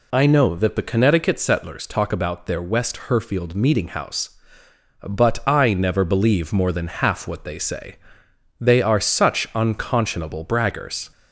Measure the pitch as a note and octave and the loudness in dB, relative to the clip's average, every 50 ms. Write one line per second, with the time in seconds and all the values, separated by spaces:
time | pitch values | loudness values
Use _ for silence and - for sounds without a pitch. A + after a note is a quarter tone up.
0 | _ _ - C3 C#3+ D3 D3 D3 C3+ F#2 E2+ E2+ G#2 G#2+ - - F#2+ - - A2+ | _ _ 0 2 4 6 6 6 4 4 2 2 0 0 0 -2 -6 -2 0 4
1 | B2 C#3 D#3+ E3 E3 - - - - - A2+ - - E2+ D#2 - - - - G#2+ | 4 4 4 4 2 0 -2 -2 0 0 0 0 -2 -12 -14 -14 -14 -6 -2 -2
2 | G#2 - - F2+ F2+ F2 F2 - - - F2 E2 F2 F2 G#2 A#2 A#2+ - - - | 0 0 -2 -2 -2 -4 -4 -6 -6 -6 -6 -4 -4 -2 -2 -2 -2 -4 -8 -10
3 | - - B2+ A2+ - - G2+ F#2 F2 E2 E2+ G2 A2+ C#3+ D3+ A#2 E2 D2 - D#2+ | -4 0 0 0 0 -2 -6 -6 -4 -4 -2 0 2 2 2 2 0 -4 -8 -10
4 | - - - - - - _ - _ _ - - - _ _ _ _ _ _ _ | -10 -8 -8 -8 -8 -8 _ -20 _ _ -20 -20 -20 _ _ _ _ _ _ _
5 | - - G2+ - A#2+ A#2 - - - - D3 D3 C3+ A#2 G2+ F#2 F#2+ F#2 F2 G2 | -10 -8 2 4 4 4 4 2 0 0 2 4 4 2 2 2 0 0 2 0
6 | F#2+ E2 G2 F#2+ G2+ A2 G#2+ F2+ E2 D#2+ G#2 F#2+ F#2 F2+ E2 E2+ E2+ E2 - - | 0 2 2 2 4 2 2 2 0 -2 0 0 0 0 0 -2 -6 -6 -4 -2
7 | - A2+ F2 - - F2 E2 - - D2+ D2+ - - - - - - - - _ | -2 -2 -2 -2 -6 -10 -10 -8 -8 -12 -10 -8 -8 -8 -8 -8 -10 -16 -18 _
8 | _ - - _ _ _ _ _ _ _ _ _ A#2+ A#2 B2 B2+ F#2+ G#2+ A2 G2+ | _ -20 -20 _ _ _ _ _ _ _ _ _ 4 4 4 4 4 2 2 2
9 | - - - - G#3 C#3+ - - - - - A2+ A2+ A2+ G#2+ - - - - A#2+ | 2 -2 0 2 2 2 2 -2 -8 -4 -2 0 0 0 0 -2 -4 0 0 0
10 | A2 - - F2 D#2+ D#2 D#2+ D#2+ D#2+ - A2+ A#2 A#2 G2+ - - - - - - | 0 0 -4 -6 -6 -6 -8 -8 -4 -2 0 0 0 0 -2 -6 -12 -10 -10 -12
11 | - - _ _ _ _ | -12 -14 _ _ _ _